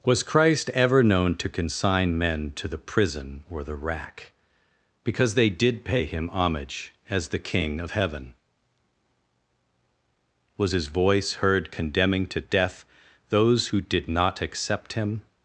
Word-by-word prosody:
Was 125 -1 +3
Christ 155 -4 +4
ever 125 +1 +5
known 90 -5 +4
to 90 - -4
consign 95 0 0
men 80 -3 -2
to - - -6
the - - -8
prison 70 -1 -2
or 80 -5 -8
the 75 +1 -8
rack 80 +1 -8 0.7
because 125 -4 0
they 120 -3 +6
did 115 +4 0
pay 125 0 0
Him 80 0 -5
homage 80 -6 -3
as - - -2
the - - -3
King 75 0 -2
of 85 0 -8
heaven? 75 - -3 2.2
Was 100 -3 0
His 90 -5 -1
voice 95 +5 +2
heard 95 -4 +1
condemning 95 +4 0
to - - -4
death 95 -1 -1 0.4
those 115 +2 +4
who 105 - 0
did 90 -3 -2
not 90 +3 0
accept - - -4
Him? 110 -1 -3
95 Hz, 145 wpm, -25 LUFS, 80-105 Hz, 2.2 s, they